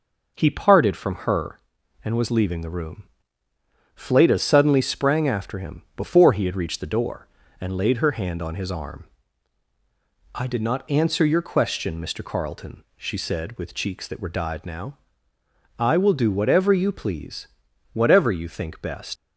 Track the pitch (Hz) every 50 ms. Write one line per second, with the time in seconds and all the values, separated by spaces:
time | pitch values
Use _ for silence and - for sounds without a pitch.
0 | _ _ _ _ _ _ _ - - 147 - - - - 202 180 131 101 90 -
1 | - 101 92 - - - 104 85 76 - - _ _ _ _ _ _ _ _ _
2 | - 110 113 117 120 - 123 113 107 87 87 82 82 80 85 90 82 80 - -
3 | - _ _ _ _ _ _ _ _ _ _ _ _ _ _ _ _ _ _ -
4 | - - 127 127 165 151 110 - - - - 143 143 151 143 135 120 - - -
5 | - 139 147 160 156 143 110 98 - - - 95 92 80 - - _ _ _ -
6 | - - - 175 180 151 104 92 95 92 90 92 87 82 - - - 78 - 113
7 | 117 - - - - _ _ _ _ _ _ - 98 92 92 92 95 113 131 113
8 | 156 151 - - 98 90 85 85 85 80 82 95 95 90 92 82 76 69 73 76
9 | 82 _ _ _ _ _ _ _ _ _ _ _ _ _ _ _ _ _ _ _
10 | _ _ _ _ _ _ - - 131 123 120 113 110 113 123 135 - - 147 147
11 | 160 156 - - 160 151 151 170 - - - 147 120 - - - - 95 82 82
12 | 80 - - - - - - 90 80 73 - - - 78 - - _ _ _ _
13 | - - - 95 - - 95 82 82 90 117 - 87 - - - - 101 92 -
14 | - - - - - 87 82 92 85 80 80 80 - 90 82 82 92 135 147 _
15 | _ _ _ _ _ _ _ _ _ _ _ _ _ _ _ - 117 120 143 180
16 | 190 208 180 127 123 107 95 98 107 120 151 185 190 202 196 180 185 202 190 -
17 | - 110 87 73 - 87 - - - _ _ _ _ _ _ _ _ _ _ 110
18 | 113 120 165 196 151 123 95 82 82 82 - - 85 80 - - - 82 71 -
19 | - - - _ _ _ _